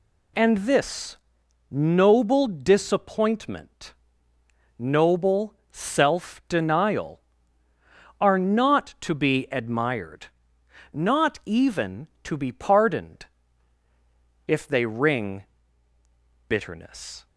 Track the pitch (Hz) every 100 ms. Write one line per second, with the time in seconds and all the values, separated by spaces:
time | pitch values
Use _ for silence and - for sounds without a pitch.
0 | _ _ _ - 226 208 208 262 - -
1 | - - _ _ _ _ _ 131 156 175
2 | 196 226 214 269 269 160 127 202 - 190
3 | - - 220 220 - 90 78 _ - _
4 | _ _ _ _ _ _ _ - 123 147
5 | 170 180 190 196 214 _ _ - - -
6 | 143 175 - - _ 175 160 156 208 143
7 | 80 - _ _ _ _ _ _ _ -
8 | - _ 208 190 185 214 262 285 - -
9 | - 147 143 131 - 131 117 117 120 123
10 | 80 76 - _ _ _ _ - - 143
11 | 180 294 311 - - 220 269 175 98 95
12 | 156 _ - 156 135 - - 202 220 147
13 | 82 80 - _ _ _ _ _ _ _
14 | _ _ _ _ - 151 - 131 117 110
15 | 151 131 101 98 - _ _ _ _ _
16 | _ _ _ _ _ 107 - 82 - -
17 | - - _